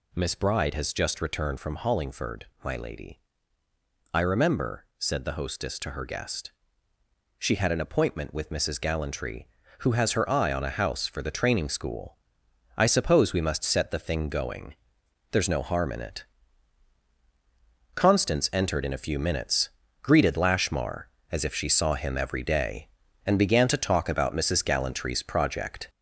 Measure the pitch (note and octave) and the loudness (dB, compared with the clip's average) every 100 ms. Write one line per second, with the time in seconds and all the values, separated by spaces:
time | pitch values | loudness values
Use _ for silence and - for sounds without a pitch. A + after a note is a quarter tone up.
0 | _ - F2 - G2 G#2+ D2+ D2+ D2 - | _ -2 -2 2 2 2 2 0 -4 0
1 | E2+ - D#2 - D2+ C2+ D#2 D#2 A#2+ G#2+ | -2 0 -4 -2 -2 -2 -6 -4 0 0
2 | C#2 - B1 A1+ - _ C3+ B2+ A1+ A1 | -2 -6 -8 -8 -14 _ -8 -6 -8 -12
3 | - - _ _ _ _ _ _ _ _ | -14 -18 _ _ _ _ _ _ _ _
4 | _ E2 F2 G2 E3 A2 A#1+ G1+ _ _ | _ 0 2 4 2 2 -2 -6 _ _
5 | - C#2+ C2 D2 C2+ - C#2 - - C2 | -4 -2 -2 -4 -6 -6 -8 -6 -8 -8
6 | B1+ - - - - _ _ _ _ _ | -8 -8 -8 -10 -12 _ _ _ _ _
7 | _ _ _ _ - A2 F2+ E2 D2+ - | _ _ _ _ -2 2 2 0 0 0
8 | D#3+ - C#2+ D2+ D2+ D2+ - D2 D#2+ D#2+ | 0 -2 -6 -6 -6 -4 -4 -2 -2 -2
9 | C#2+ - B1 A1+ - _ _ - C3 A2+ | -4 -6 -8 -10 -14 _ _ -2 0 2
10 | A2+ A2+ G2+ C#3 F2 C2+ C#2 - F#2+ - | 2 2 0 2 0 0 -2 0 -2 -2
11 | - - D2 - B2 A2+ D2 - C2+ A1+ | -6 -4 -6 0 2 2 0 -4 -6 -6
12 | G1+ _ _ _ _ _ _ - A2+ - | -10 _ _ _ _ _ _ 0 2 4
13 | - E3+ G#2 F2 D#2 D2+ - F#2 - D#2+ | 6 6 6 2 0 -2 0 0 0 -4
14 | - D#2+ D2+ C#2+ B1 G1+ - - _ _ | -2 -2 0 -2 -4 -6 -12 -18 _ _
15 | _ _ _ F2+ F#2 D#2 C#2 F2 D#2 A#1 | _ _ _ 0 2 0 0 0 0 -4
16 | A1+ - - _ _ _ _ _ _ _ | -8 -12 -16 _ _ _ _ _ _ _
17 | _ _ _ _ _ _ _ _ _ - | _ _ _ _ _ _ _ _ _ 4
18 | F#3 G3 - D2+ - F#2+ F#2+ D2 C2+ C2+ | 6 6 2 0 0 0 0 0 -2 -4
19 | - C#2+ E2 C#2 - - - _ _ _ | -4 -2 0 -2 -2 -2 -2 _ _ _
20 | - D#3 F2+ D#2 F2+ F#2 - C#2 A1 G1+ | 6 6 6 4 2 2 0 -2 -4 -8
21 | - _ _ E2 D2+ - D2 - D#2+ C#2+ | -14 _ _ -4 -2 -4 0 2 2 0
22 | C#2 C2+ C2 C2 B1+ D2+ A#1 G#1+ - _ | -2 -2 -2 -4 0 0 0 -6 -16 _
23 | _ _ - G2 G2 A#2 B2+ - - F2+ | _ _ 0 4 6 6 4 2 2 2
24 | - D2+ C2+ D#2+ - F2+ - C2+ C2 B1+ | 2 0 0 0 0 0 0 0 0 -4
25 | B1+ B1+ - E2+ C#2+ - - - - _ | -4 -6 -2 0 0 -2 -8 -10 -16 _